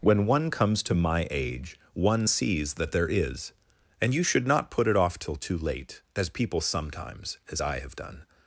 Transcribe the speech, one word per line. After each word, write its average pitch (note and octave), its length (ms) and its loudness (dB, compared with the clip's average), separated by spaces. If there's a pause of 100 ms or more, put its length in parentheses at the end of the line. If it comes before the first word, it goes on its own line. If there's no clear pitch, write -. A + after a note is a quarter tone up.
When G#2 240 6
one D3 240 4
comes G#2+ 340 2
to - 120 2
my E2+ 340 2
age C2 500 -6 (140)
one G#2+ 340 4
sees E2+ 500 0
that D#2+ 180 -4
there F2 160 2
is D2 420 -2 (500)
and A#2+ 140 0
you E3+ 80 2
should B2+ 240 0
not C#3+ 240 2
put A#2 160 2
it G#2+ 80 4
off F2+ 240 2
till D2+ 160 -6
too E2+ 240 -4
late C#2+ 440 -6 (120)
as F#2 140 -2
people F#2+ 320 -2
sometimes C#2 800 -6 (120)
as - 100 -4
I C#2+ 200 -2
have C2 160 -12
done." - 320 -14 (200)